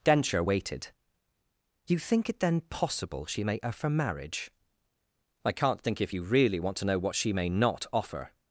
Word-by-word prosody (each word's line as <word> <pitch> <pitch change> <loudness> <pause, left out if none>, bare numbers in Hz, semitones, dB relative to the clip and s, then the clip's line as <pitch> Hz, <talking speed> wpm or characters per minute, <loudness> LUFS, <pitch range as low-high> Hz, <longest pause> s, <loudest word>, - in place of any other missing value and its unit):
Densher 145 - +5
waited. 100 +1 -1 1.0
"You 175 -1 +3
think 225 +7 +1
it 230 - -3
then 170 -2 +3
possible 75 - -4
she 105 - -3
may 105 +1 -1
OFFER 120 +6 -3
marriage?" 90 - -2 0.9
"I - - +2
can't - - +1
think - - -2
if - - -2
you 90 - -3
really 115 0 +4
want 95 +2 -3
to - - -2
know 95 -1 +2
what 100 +2 -2
she 110 - +2
may 90 -2 0
NOT 110 +6 +2
offer!" - - -3
105 Hz, 175 wpm, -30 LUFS, 95-150 Hz, 1.0 s, Densher